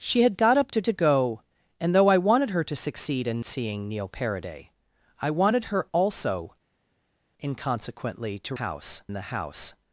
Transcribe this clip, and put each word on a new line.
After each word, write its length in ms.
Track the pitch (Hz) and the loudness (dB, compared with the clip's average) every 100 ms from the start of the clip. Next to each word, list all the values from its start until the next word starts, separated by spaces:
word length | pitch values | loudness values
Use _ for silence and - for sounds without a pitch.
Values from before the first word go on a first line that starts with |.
She 200 | - 247 | 2 4
had 120 | 240 | 4
got 220 | 190 226 269 | 6 6 6
up 140 | 269 | 2
to 100 | 226 | 0
to 100 | 214 | 0
go, 480 | 196 156 139 127 113 _ _ _ _ | 2 4 4 2 -2 _ _ _ _
and 160 | 170 185 | 2 6
though 140 | 196 | 6
I 80 | 190 | 6
wanted 320 | 185 247 269 | 4 2 2
her 160 | 180 151 | -2 -2
to 100 | 143 | -4
succeed 500 | - - - 135 120 | -6 -6 -4 -2 -2
in 140 | 117 | -4
seeing 460 | 113 - 113 104 101 | -6 -6 -4 -4 -6
Neil 180 | 107 95 | -6 -6
Paraday 640 | - 120 98 87 76 - _ _ _ _ _ | -4 -4 -4 -8 -14 -18 _ _ _ _ _
I 120 | 143 | -4
wanted 420 | 156 196 240 233 | 0 2 2 -2
her 140 | 196 - | -4 -2
also, 600 | 170 196 - - 92 82 _ _ _ _ _ _ _ _ _ | 0 0 -2 -4 -4 -8 _ _ _ _ _ _ _ _ _
inconsequently, 960 | 143 131 143 117 - - 123 98 113 101 | -8 -6 -4 -4 -6 -8 -8 -6 -8 -8
to 160 | - 127 | -8 -6
house 440 | 110 73 - - - | -6 -6 -10 -12 -8
in 80 | |
the 160 | 101 95 | -10 -6
house. 440 | 113 78 - - - _ | -6 -6 -10 -14 -16 _